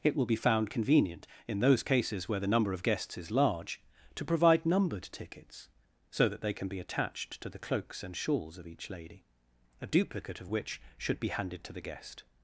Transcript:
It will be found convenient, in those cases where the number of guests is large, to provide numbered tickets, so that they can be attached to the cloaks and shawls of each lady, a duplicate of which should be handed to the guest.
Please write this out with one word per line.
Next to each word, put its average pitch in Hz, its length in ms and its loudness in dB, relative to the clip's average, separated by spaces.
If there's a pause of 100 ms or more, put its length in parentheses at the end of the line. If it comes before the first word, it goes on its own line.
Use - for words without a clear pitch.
It 151 120 4
will 135 100 4
be 113 100 2
found 113 340 2
convenient, 107 580 2 (200)
in 104 120 -2
those 127 240 6
cases 110 440 0
where 104 120 0
the 98 80 -2
number 104 260 4
of 90 100 -4
guests - 340 0
is 85 120 -10
large, 107 520 0 (340)
to 151 100 -4
provide 165 400 6
numbered 165 420 2
tickets, - 640 -14 (400)
so - 180 4
that 98 140 -4
they 107 120 0
can 98 140 -4
be 95 120 -4
attached - 640 -6
to - 80 -8
the 98 100 -12
cloaks - 440 -4
and 90 120 -8
shawls 87 420 -2
of 82 100 -12
each 82 220 -12
lady, 85 340 -10 (560)
a 117 80 -8
duplicate 107 540 0
of 92 100 -8
which - 300 -4 (180)
should - 220 -4
be 110 80 -2
handed 90 360 -6
to - 100 -12
the 90 80 -8
guest. - 420 -12 (200)